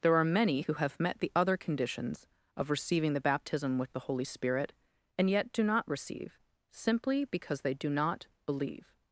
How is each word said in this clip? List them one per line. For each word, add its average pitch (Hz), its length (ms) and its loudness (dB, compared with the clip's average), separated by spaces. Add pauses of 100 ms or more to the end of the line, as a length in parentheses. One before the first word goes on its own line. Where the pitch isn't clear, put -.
There 165 140 6
are 160 100 6
many 165 360 2
who 156 140 -2
have 143 260 -2
met 170 200 -2
the - 140 -2
other 180 240 4
conditions - 680 -4 (280)
of 143 140 -4
receiving 156 440 0
the 143 60 0
baptism 139 580 0
with 127 140 -4
the - 80 -4
Holy 131 240 -4
Spirit 127 480 -2 (460)
and 190 120 2
yet 202 220 0
do 226 120 0
not 214 240 0
receive, - 500 -6 (320)
simply 269 540 0
because - 380 -4
they 131 120 0
do 147 160 -4
not 151 380 -2 (180)
believe. 139 480 -6 (180)